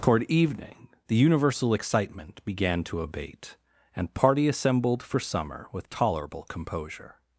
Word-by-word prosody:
Toward 115 -2 +5
evening 160 +1 0 0.2
the 110 - +2
universal 140 -3 +4
excitement 105 - -2
began 90 -4 -1
to 85 - -5
abate, 80 -1 -11 0.4
and 90 -1 -6
party 140 +3 +4
assembled 125 -3 +1
for - - -2
summer - - -6
with - - -9
tolerable - - -2
composure. 80 -2 -10
120 Hz, 130 wpm, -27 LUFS, 90-135 Hz, 0.4 s, Toward